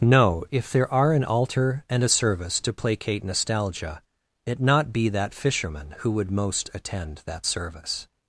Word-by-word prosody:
No, 115 -9 +6
if 130 -4 -2
there 130 -1 +2
are 135 +4 +5
an 145 -4 +3
altar 130 +4 0
and 125 0 +1
a 125 - +3
service 95 -7 +3
to 120 -2 -2
placate 110 -2 -3
nostalgia 95 -4 -2 0.4
it 120 +3 -4
not 140 +1 +4
be 115 0 +1
that 100 -1 -3
fisherman 75 - -3
who 115 - -1
would 105 -3 -2
most 100 -1 -1
attend 85 -6 -8
that - - -9
service. - - -3
110 Hz, 165 wpm, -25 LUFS, 95-130 Hz, 0.4 s, No